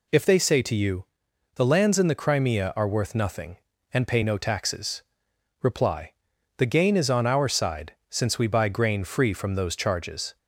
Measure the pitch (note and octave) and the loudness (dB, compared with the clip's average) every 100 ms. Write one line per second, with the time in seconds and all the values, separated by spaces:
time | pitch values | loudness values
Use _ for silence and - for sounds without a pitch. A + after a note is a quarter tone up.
0 | _ D3+ - F#3+ - C#3+ - A2 G2+ F#2 | _ 2 4 2 4 2 2 0 0 -2
1 | - _ _ _ _ - B2 E3 G#3 G3 | -8 _ _ _ _ -2 2 4 4 2
2 | F3 C#3 - C#3+ C3 G#2+ F#2 - G#2 G#2+ | 2 0 0 2 2 0 0 -2 0 0
3 | G2 A2+ G2+ - D#2+ F2+ _ _ _ B2+ | 0 -2 -2 -4 -12 -16 _ _ _ -2
4 | B2 A#2+ G#2+ G#2 - G2+ - - G#2 - | 0 0 0 -2 -2 -4 -4 -8 -10 -10
5 | _ _ _ _ _ _ B2+ - A2+ D#2 | _ _ _ _ _ _ -4 0 -2 -2
6 | E2 _ _ _ _ - B2 D#3+ F#3+ G3 | -12 _ _ _ _ -4 0 2 2 2
7 | C3+ B2 A#2+ C3+ C3+ - F#2+ D#2 D#2 _ | 2 0 2 0 0 0 -2 -4 -12 _
8 | _ - B2 - A#2 A2+ G#2+ G2+ A2+ G#2 | _ -4 -2 0 2 2 0 0 0 0
9 | F#2+ - B2+ F#2 G2 F#2+ F2+ - A2 F2+ | -4 0 0 0 -4 -2 -4 -2 -2 -2
10 | E2+ D#2 - - | -6 -10 -12 -12